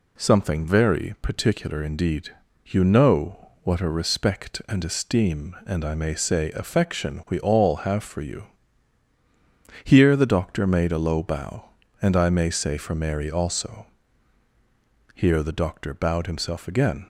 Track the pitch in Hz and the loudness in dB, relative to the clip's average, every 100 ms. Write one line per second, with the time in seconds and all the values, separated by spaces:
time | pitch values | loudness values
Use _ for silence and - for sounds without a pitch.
0 | _ _ - 104 - 78 80 101 117 85 | _ _ 4 4 4 -4 2 4 4 2
1 | 90 104 - - 117 101 - 76 76 78 | -4 -8 -8 0 0 0 -6 -6 -6 -2
2 | 87 76 - - _ _ - 98 92 110 | -2 -2 -8 -20 _ _ -2 2 4 6
3 | 143 80 80 - - _ - 85 87 80 | 6 4 0 -12 -20 _ -4 -2 -2 -2
4 | 80 - 107 95 - - - 101 82 - | -4 0 -2 -2 -12 -16 -8 -6 -4 -6
5 | - 120 104 76 78 - - 92 76 78 | -2 0 0 -2 -8 -14 -6 -4 -4 -4
6 | 78 78 - 87 78 - - 170 175 - | -4 -4 -2 -2 -2 -6 -4 -2 -2 -4
7 | 80 73 - 92 98 110 95 76 95 104 | -8 -10 -6 -4 2 4 4 2 -2 -4
8 | - - 73 - - _ _ _ _ _ | -4 -12 -10 -12 -16 _ _ _ _ _
9 | _ _ _ _ _ _ _ - - 135 | _ _ _ _ _ _ _ -18 6 8
10 | 139 139 131 92 - - 98 90 85 82 | 8 6 4 2 0 -2 2 2 2 0
11 | 80 80 - 73 53 - - _ _ _ | 0 0 -2 -6 -6 -14 -18 _ _ _
12 | 101 90 87 87 82 - 76 73 - 80 | 2 4 4 2 0 -2 -4 -6 -6 -4
13 | 78 76 76 82 87 - - - - _ | -2 -4 -4 -2 -2 -4 -8 -14 -20 _
14 | _ _ _ _ _ _ _ _ _ _ | _ _ _ _ _ _ _ _ _ _
15 | _ - 92 80 76 80 80 - 73 69 | _ 0 2 2 -2 -4 -6 -6 -12 -4
16 | 82 85 85 82 - 85 - 101 135 69 | -2 -2 -4 -6 -8 -8 -4 0 0 -2